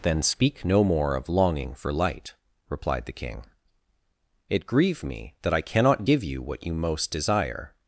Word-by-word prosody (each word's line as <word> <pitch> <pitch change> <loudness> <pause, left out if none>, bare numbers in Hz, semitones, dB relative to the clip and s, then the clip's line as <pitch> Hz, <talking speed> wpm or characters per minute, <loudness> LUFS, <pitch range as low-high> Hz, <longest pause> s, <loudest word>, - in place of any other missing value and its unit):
"Then 80 -2 +1
speak 130 - +2
no 100 +4 +5
more 75 -7 +1
of 65 +4 -7
longing 85 -7 +1
for 75 - -6
light," 90 +3 -3 0.3
replied - - -4
the - - -9
king. - - -11 1.0
"It - - -1
grieve 160 +8 +2
me 70 -4 -10
that 85 - 0
I 80 - +3
cannot 115 - +3
give 145 +1 +4
you 65 -2 -6
what 60 - -9
you 85 - -4
most 80 -1 -2
desire. 75 -3 -1
85 Hz, 175 wpm, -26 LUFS, 75-105 Hz, 1.0 s, no